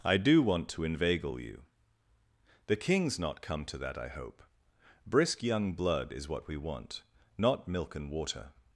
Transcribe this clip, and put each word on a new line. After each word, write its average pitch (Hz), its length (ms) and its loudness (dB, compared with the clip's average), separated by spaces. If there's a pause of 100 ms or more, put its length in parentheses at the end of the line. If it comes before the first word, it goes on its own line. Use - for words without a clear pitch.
I 92 140 4
do 143 240 8
want 90 280 2
to - 140 -4
inveigle 80 560 0
you. 55 220 -12 (1040)
The - 80 4
king's 185 440 2
not 80 220 -2
come 76 240 -4
to 71 120 -10
that, 65 200 -6
I 62 100 -6
hope. 65 340 -10 (640)
Brisk 135 380 2
young 107 300 0
blood 80 380 0
is 71 180 -8
what 73 180 -6
we 78 100 -4
want; 71 460 -8 (340)
not 120 300 0
milk 90 280 -4
and 73 140 -8
water. 73 400 -6 (260)